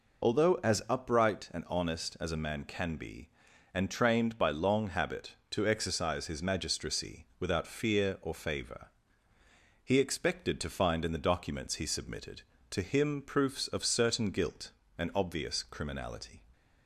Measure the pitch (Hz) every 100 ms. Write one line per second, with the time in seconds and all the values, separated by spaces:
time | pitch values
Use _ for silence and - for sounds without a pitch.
0 | _ _ 113 120 170 185 110 107 - 127
1 | 127 120 110 90 - 85 - 87 85 82
2 | - - 85 80 78 73 71 - 87 76
3 | 55 57 - _ - - _ 92 95 -
4 | 120 117 117 113 82 76 95 107 107 87
5 | 76 65 - - _ - 104 107 - -
6 | 85 73 - 76 90 95 78 - 78 -
7 | - - - _ 90 85 - - 117 104
8 | 98 90 80 78 82 71 60 - - _
9 | _ _ _ _ _ _ _ _ - 131
10 | 131 - 170 180 - 73 82 - 90 82
11 | 82 80 87 87 - 69 64 - 80 -
12 | - 55 - - - _ _ - 92 139
13 | 147 143 - 143 135 135 - 98 - -
14 | 117 - 104 95 76 - - _ _ -
15 | 85 98 90 82 62 - - - 76 67
16 | 60 57 - - - _ _ _